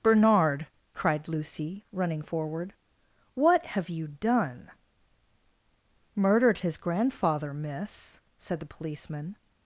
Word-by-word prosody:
"Bernard," 215 -9 +6 0.3
cried 150 -1 0
Lucy, 160 +4 -5
running 175 -6 -2
forward, 165 +3 -4 0.6
"what 335 +5 +6
have 195 - -3
you 165 -3 -5
done?" 155 - -1 1.4
"Murdered 210 +4 +5
his 175 -4 -1
grandfather, 170 - 0
miss," 150 +7 -6 0.2
said 175 -4 -4
the 165 -2 -12
policeman. 155 +3 -7
170 Hz, 100 wpm, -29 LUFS, 155-210 Hz, 1.4 s, Bernard